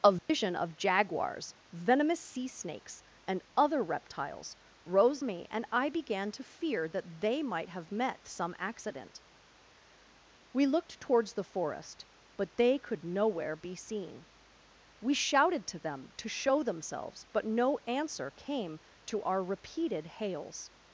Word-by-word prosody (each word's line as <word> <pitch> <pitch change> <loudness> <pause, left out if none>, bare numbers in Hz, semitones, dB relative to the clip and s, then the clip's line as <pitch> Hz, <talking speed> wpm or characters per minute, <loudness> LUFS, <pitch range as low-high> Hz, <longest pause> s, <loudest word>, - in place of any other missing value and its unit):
A 205 - +13
vision 210 - +1
of 165 -2 -3
jaguars, 190 -1 +2 0.2
venomous 260 - +4
sea 255 -5 -6
snakes 260 - -10 0.2
and 190 -1 -1
other 295 +1 +6
reptiles, - - -5 0.3
rose 240 +10 +6
me, 200 -10 -4
and 220 +2 -3
I 250 +5 +4
began 215 - -2
to 270 - -9
fear 265 - -2
that 175 -2 -7
they 230 +8 +2
might 170 - -2
have 175 +1 -10
met 250 +4 0
some 170 -1 -4
accident. 190 +5 -7 1.3
We 275 +2 +5
looked 325 +5 0
towards 235 -5 +3
the 200 - -2
forest, - - -5 0.3
but 200 -1 -4
they 245 +3 +7
could 225 -9 -6
nowhere 175 -4 +1
be 175 +4 -10
seen. 185 -2 -8 0.7
We 260 +6 +2
shouted 290 +3 +5
to 175 - -5
them 145 -4 -7
to 230 - -7
show 270 +6 +3
themselves, 165 - -5
but 215 - +1
no 240 +5 +3
answer 290 +6 -2
came 200 - -5 0.2
to 210 -2 -3
our 190 +1 +2
repeated 195 - -3
hails. 200 +2 -6
215 Hz, 145 wpm, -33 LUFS, 180-270 Hz, 1.3 s, A